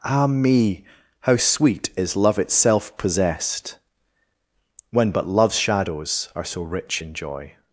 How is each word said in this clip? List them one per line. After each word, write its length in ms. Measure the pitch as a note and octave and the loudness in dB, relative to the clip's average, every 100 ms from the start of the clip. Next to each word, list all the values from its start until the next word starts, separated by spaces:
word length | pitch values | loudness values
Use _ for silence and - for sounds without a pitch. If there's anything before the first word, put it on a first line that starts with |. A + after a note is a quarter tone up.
Ah 220 | - C#3 | 0 2
me! 580 | C#3+ C3+ C3 B2+ A2 F2 - _ _ _ | 2 2 2 4 2 -2 -12 _ _ _
how 160 | - B2 | 0 2
sweet 540 | - - D3+ F#2 - | 2 2 2 2 -6
is 200 | - F#2 | -4 -4
love 240 | G2 G#2 G#2 | 2 2 2
itself 580 | F#2 - A#2+ G#2+ - - | 0 2 4 2 0 -4
possessed, 800 | G2 F2 F2+ D#2+ - - - - _ _ _ _ _ _ _ _ _ - _ | -2 2 0 0 -6 -8 -12 -20 _ _ _ _ _ _ _ _ _ -20 _
When 220 | A#2 A2+ | 0 2
but 160 | F2+ E2 | 0 0
love's 320 | G2 A2 - | 2 2 2
shadows 720 | - G2+ F#2 D2+ D2+ - - | -2 -2 -2 -6 -6 -8 -8
are 100 | - | -10
so 180 | - F2+ | -8 -8
rich 400 | E2 F2+ - - | -6 -8 -6 -8
in 120 | D#2+ | -8
joy! 440 | D#2 D2+ C#2 D2 _ _ | -10 -10 -10 -12 _ _